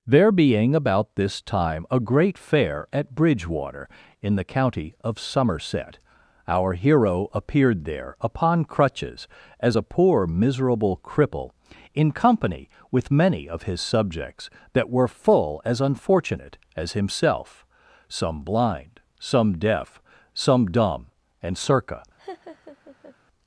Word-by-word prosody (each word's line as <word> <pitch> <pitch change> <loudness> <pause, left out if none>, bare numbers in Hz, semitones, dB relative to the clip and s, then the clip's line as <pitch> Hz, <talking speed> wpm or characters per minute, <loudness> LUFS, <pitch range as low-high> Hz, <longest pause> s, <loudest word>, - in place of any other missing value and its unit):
There 190 +10 +7
being 135 - +4
about 110 -9 +1
this 100 -1 -3
time 80 -1 -3
a 130 - +3
great 145 - +2
fair 155 -2 -1
at 140 -1 -4
Bridgewater, 120 - -1 0.3
in 105 0 -1
the 95 - -2
county 105 -9 -2
of 115 -1 -5
Somerset, - - -3 0.5
our 90 +2 0
hero 100 - +3
appeared 115 - +1
there 80 - -9
upon 165 0 +1
crutches 135 - -1 0.3
as 120 -1 +2
a 115 - +3
poor 180 - +3
miserable 110 +1 0
cripple, 65 -1 -1 0.4
in 150 +1 +2
company 225 - +1 0.2
with 130 +2 -1
many 170 +4 +3
of 85 +1 -10
his 90 -3 -5
subjects 100 -8 -3 0.2
that - - +1
were 125 0 +2
full 75 -7 +2
as 120 +3 -1
unfortunate 140 - 0 0.2
as 85 - -6
himself, 100 -2 -2 0.4
some 80 -2 -5
blind, 100 - -3 0.2
some 105 -7 +1
deaf, - - -2 0.3
some 125 -5 +3
dumb, 85 - 0 0.3
and - - -6
circa. - - -1
115 Hz, 125 wpm, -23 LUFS, 90-140 Hz, 0.5 s, There